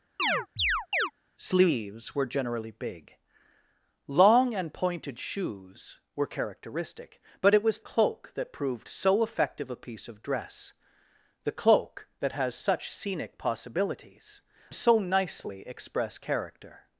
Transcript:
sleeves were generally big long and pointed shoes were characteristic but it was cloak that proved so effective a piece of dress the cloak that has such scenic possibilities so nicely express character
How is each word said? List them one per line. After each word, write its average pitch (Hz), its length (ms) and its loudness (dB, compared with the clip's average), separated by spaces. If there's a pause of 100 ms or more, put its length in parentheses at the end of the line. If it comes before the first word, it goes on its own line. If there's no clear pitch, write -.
(1400)
sleeves 120 760 2
were 139 100 0
generally 120 460 -4
big 92 440 -10 (920)
long 220 480 6
and 175 180 -4
pointed 175 460 -4
shoes 101 800 -8 (160)
were 143 100 0
characteristic 120 960 -8 (200)
but 196 120 6
it 208 80 6
was 220 180 2
cloak - 560 0
that 131 180 -6
proved 127 340 -4
so 196 360 2
effective 143 480 -2
a 120 60 -6
piece - 300 -6
of 107 140 -10
dress - 540 -6 (680)
the 143 80 -2
cloak - 560 2 (120)
that 139 120 -2
has 127 220 -2
such - 360 2
scenic 175 480 -2
possibilities 123 1040 -4 (300)
so 233 260 6
nicely 180 680 -2
express 120 500 -2
character 98 680 -6 (140)